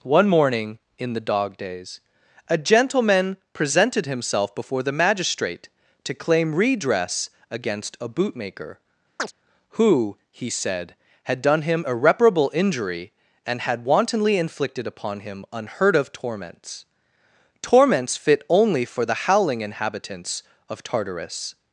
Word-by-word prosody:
One 160 +10 +5
morning 120 - +2 0.2
in 125 -1 -6
the 115 - -3
dog 100 -3 -2
days, 90 -1 -11 0.5
a 165 - +2
gentleman 205 - +3 0.2
presented 180 - +2
himself 120 -6 -2
before 130 -1 -4
the 140 +1 -2
magistrate 175 +4 0 0.4
to - - -5
claim 165 -2 +1
redress 205 - 0 0.2
against 105 0 -6
a 120 - -6
bootmaker, 180 - -6 0.9
who, 120 - +2
he 120 - -9
said, 90 -5 -4 0.3
had 130 0 -3
done 150 +4 +3
him 165 +1 -1
irreparable 155 - +4
injury, 115 - -2 0.3
and 120 +1 -4
had 120 0 -3
wantonly 210 - +3
inflicted 145 -7 -4
upon 100 -2 -8
him 100 -1 -13
unheard 115 - +1
of 140 - +1
torments 105 -9 -10 0.8
torments 245 - +5
fit 150 -1 +3
only 185 - +4
for 120 0 -4
the 115 - 0
howling 185 - +2
inhabitants 105 -3 -6 0.2
of - - -11
Tartarus! - - -6
135 Hz, 125 wpm, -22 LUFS, -, 0.9 s, One